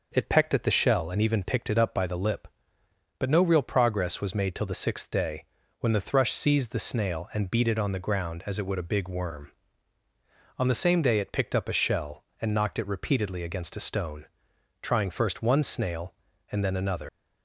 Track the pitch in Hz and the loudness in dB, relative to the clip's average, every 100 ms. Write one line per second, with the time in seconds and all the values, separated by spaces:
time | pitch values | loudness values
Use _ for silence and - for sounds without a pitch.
0 | _ - - - - 127 - - 127 104 | _ -2 2 2 2 0 0 2 2 2
1 | 82 95 110 107 - 123 - 110 113 - | 0 0 2 0 0 -4 0 0 2 0
2 | 92 90 101 98 - _ _ _ _ _ | -2 0 -2 -4 -10 _ _ _ _ _
3 | _ _ 131 156 180 165 - 135 120 104 | _ _ 2 2 4 2 4 2 4 2
4 | 90 - 98 104 95 - 98 92 - - | -2 -2 -2 0 -2 -2 -2 0 0 0
5 | - 104 85 78 - _ _ _ 117 107 | -2 -2 -2 -6 -14 _ _ _ 0 0
6 | - 135 127 - 151 143 120 110 - 117 | 2 2 2 2 2 2 0 0 0 2
7 | 98 82 87 107 98 117 117 107 101 95 | -2 -2 -4 -4 0 0 2 0 0 -2
8 | 101 98 87 85 101 98 95 95 87 104 | -2 -2 -2 -6 -4 -2 -2 -4 0 -2
9 | 92 90 87 73 73 _ _ _ _ _ | -2 -4 -4 -6 -14 _ _ _ _ _
10 | _ _ _ _ _ - 127 123 175 175 | _ _ _ _ _ -2 2 4 4 2
11 | 131 110 98 - 120 120 - - - 98 | 2 2 0 -4 0 -2 -2 -2 0 -2
12 | 76 76 _ _ 110 107 104 - 98 98 | -2 -12 _ _ -2 0 0 -2 -4 -6
13 | - 127 98 90 85 92 87 - - 104 | -2 -2 0 -4 -6 -4 -4 -2 -2 -2
14 | 82 76 - _ _ _ _ _ - 117 | -6 -8 -16 _ _ _ _ _ -2 0
15 | 101 - 110 - 113 139 143 - 98 82 | 0 -2 -2 0 0 2 2 0 -2 -4
16 | 90 _ _ _ _ 104 98 92 95 87 | -8 _ _ _ _ -2 0 0 -2 -4
17 | 71 _ _ _ | -6 _ _ _